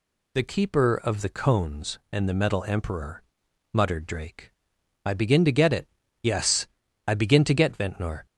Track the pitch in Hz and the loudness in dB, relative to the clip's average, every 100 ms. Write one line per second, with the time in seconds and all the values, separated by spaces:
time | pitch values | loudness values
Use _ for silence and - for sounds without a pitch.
0 | _ _ _ 131 127 - 202 147 123 117 | _ _ _ -6 -4 -2 0 2 2 2
1 | 120 107 101 - 143 113 82 73 76 - | -2 -2 -4 -2 2 2 0 -6 -10 -12
2 | _ 104 95 95 104 98 95 104 - 87 | _ -4 -2 0 0 0 -2 -4 -2 -6
3 | 76 82 _ _ _ _ _ 110 98 82 | -8 -12 _ _ _ _ _ 0 0 -2
4 | 80 80 78 - - _ _ _ _ _ | -6 -10 -10 -14 -20 _ _ _ _ _
5 | 101 98 107 147 165 127 160 110 - _ | -6 -4 2 4 4 4 2 0 -6 _
6 | _ _ 117 95 - - - _ _ _ | _ _ -2 0 0 -2 -4 _ _ _
7 | - 104 107 143 151 139 160 - 101 - | -4 -2 4 4 4 2 0 0 -6 -4
8 | 87 78 - | -6 -8 -12